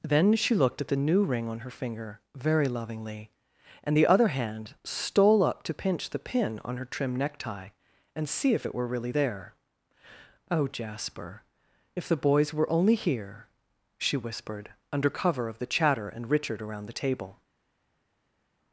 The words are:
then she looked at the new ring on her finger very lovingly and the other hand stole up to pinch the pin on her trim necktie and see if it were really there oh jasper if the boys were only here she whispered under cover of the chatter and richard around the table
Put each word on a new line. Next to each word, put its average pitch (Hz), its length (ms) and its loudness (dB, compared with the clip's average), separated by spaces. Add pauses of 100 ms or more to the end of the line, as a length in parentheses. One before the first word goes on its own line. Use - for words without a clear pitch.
then 165 340 4
she 220 200 0
looked 143 260 4
at 139 60 -2
the 143 80 2
new 156 280 2
ring 123 240 0
on 113 120 -6
her 117 100 -10
finger 113 520 -8 (140)
very 147 320 2
lovingly 110 640 -6 (540)
and 151 140 2
the 156 120 8
other 208 220 6
hand 110 460 -4 (100)
stole 202 580 4
up - 200 0
to 165 100 -4
pinch - 380 -4
the - 80 -4
pin 135 440 -2
on 123 140 -6
her 123 80 -6
trim 127 300 -4
necktie 113 540 -6 (460)
and 156 140 -4
see - 240 0
if - 140 -2
it - 100 -4
were 123 120 -2
really 120 240 -4
there 117 460 -2 (960)
oh 156 160 2
jasper 107 760 -10 (520)
if - 140 -8
the 165 80 2
boys 147 360 4
were 156 160 0
only 190 280 4
here 107 500 -4 (500)
she - 200 -2
whispered 107 540 -8 (220)
under 143 180 2
cover 131 380 0
of 113 120 -10
the 123 60 -4
chatter 131 420 0
and 117 200 -8
richard 135 320 0
around 107 260 -8
the 110 140 -10
table 120 380 -4 (1300)